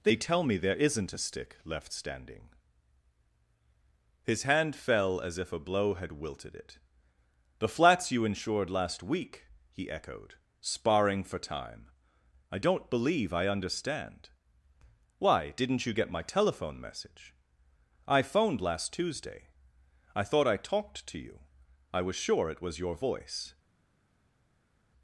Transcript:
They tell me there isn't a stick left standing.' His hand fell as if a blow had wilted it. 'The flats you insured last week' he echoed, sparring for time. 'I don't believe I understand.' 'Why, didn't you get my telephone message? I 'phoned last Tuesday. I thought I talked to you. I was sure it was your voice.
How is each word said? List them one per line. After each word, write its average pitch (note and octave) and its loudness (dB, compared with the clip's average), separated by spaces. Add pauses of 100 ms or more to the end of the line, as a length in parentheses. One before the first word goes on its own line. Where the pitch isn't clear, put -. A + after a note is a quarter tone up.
They - 6
tell F3 2
me A#2 4
there F#2+ 2
isn't A2+ 2
a - -10
stick - -8
left D#2 -8
standing.' B1 -10 (1700)
His A2+ -2
hand D3+ 2
fell G2 2
as E2+ -4
if F2+ -4
a E2+ -4
blow G2 0
had F2 -8
wilted D2 -10
it. - -18 (800)
'The A2 2
flats F3 6
you A#2+ 2
insured G2+ 0
last F#2 -2
week' - -6 (220)
he - -10
echoed, A1+ -12 (240)
sparring G#2 2
for F#2 -8
time. A1+ -10 (600)
'I F#2 -6
don't D#3 0
believe B2 0
I F2 0
understand.' G2+ -4 (920)
'Why, G2 4
didn't B2 0
you A#2 -2
get G#2 2
my E2 -2
telephone E2+ 0
message? - -14 (720)
I C3+ 4
'phoned G3 2
last E2+ -2
Tuesday. - -6 (680)
I G2+ 0
thought D3 4
I G#2 4
talked - -4
to - -10
you. G#1+ -14 (520)
I F#2 0
was F#2 -2
sure B2 0
it D2+ -8
was E2 -6
your F2 -2
voice. - -6 (1500)